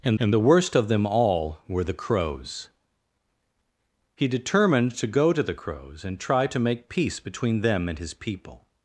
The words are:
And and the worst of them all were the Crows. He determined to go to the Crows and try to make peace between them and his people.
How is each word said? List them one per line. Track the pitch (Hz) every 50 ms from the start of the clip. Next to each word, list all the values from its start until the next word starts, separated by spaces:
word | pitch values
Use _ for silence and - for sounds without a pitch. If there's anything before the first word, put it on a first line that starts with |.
| -
And | 131 110 107
and | 120 104
the | 113 110
worst | 110 131 165 180 175 - -
of | 135 110
them | 104 113 104 104
all | 101 101 117 120 104 90 82 78 78 80 - _
were | - 95 90 90
the | 80 -
Crows. | - - - 120 95 85 78 71 65 - - - - - _ _ _ _ _ _ _ _ _ _ _ _ _ _ _ _ _ _ _ _ _ _ _ _ _ _ _ _ _ _
He | _ 143
determined | 127 127 123 127 - - 202 208 196 147 123 120 123 120
to | - -
go | 110 104 139 147 165 170
to | 151
the | 123 90 85
Crows | - - - 76 69 67 69 76 78 -
and | 95 95
try | 92 - - 139 127 135
to | 139 - 135
make | 117 120 120 120 -
peace | _ - 190 160 101 - -
between | _ 101 - - - 117 113 110
them | 101 113 107 92 87 87
and | 82
his | 80 87 78 -
people. | _ - 117 98 - _ - 60 - _ _ _ _